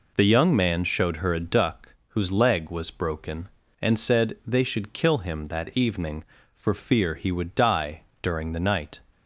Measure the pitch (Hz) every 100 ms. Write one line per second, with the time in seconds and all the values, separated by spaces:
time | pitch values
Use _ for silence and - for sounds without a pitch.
0 | _ - 202 113 175 123 90 85 90 -
1 | 90 80 90 85 85 117 85 - - _
2 | _ 107 90 98 123 92 80 85 80 -
3 | 82 76 - 80 90 _ _ _ 113 110
4 | - 120 113 - - 127 131 113 98 -
5 | 165 143 87 78 76 80 82 127 120 95
6 | 80 76 - - _ _ - 98 - 120
7 | 87 78 95 90 87 - 117 87 76 80
8 | _ _ 90 80 80 82 95 95 73 -
9 | _ _